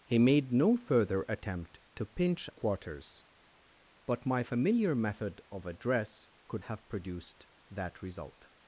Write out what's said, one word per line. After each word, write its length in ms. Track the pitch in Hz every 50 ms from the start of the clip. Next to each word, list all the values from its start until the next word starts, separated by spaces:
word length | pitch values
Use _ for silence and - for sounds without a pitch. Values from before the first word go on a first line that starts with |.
| _
He 140 | - 120 117
made 320 | 120 127 143 147 135 131
no 240 | 123 123 147 214 240
further 480 | 240 - - 135 120 107 90 95 95 - -
attempt 500 | 110 - - 107 92 87 85 - - - _ _ _
to 100 | - 110
"pinch" 440 | - - - 180 180 175 - - -
quarters, 760 | - - - 110 98 - - 90 76 71 67 - - - - _ _ _ _ _ _ _ _ _ _ _ _ _ _ _ _
but 200 | - 120 - -
my 180 | 127 127 123
familiar 540 | 120 - 123 120 131 185 233 233 214 180 147
method 460 | 117 110 104 104 - 110 101 87 - - _
of 160 | 101 98 90
address 600 | 90 87 - - 117 131 117 110 - - - - _ _ _ _
could 180 | - - 104
have 260 | - - 113 104 -
produced 580 | _ - 98 87 92 90 87 - - - _ - _ _ _ _ _
that 320 | 101 98 92 87 - -
result. 480 | 101 92 90 92 76 69 - _ - - _ _ _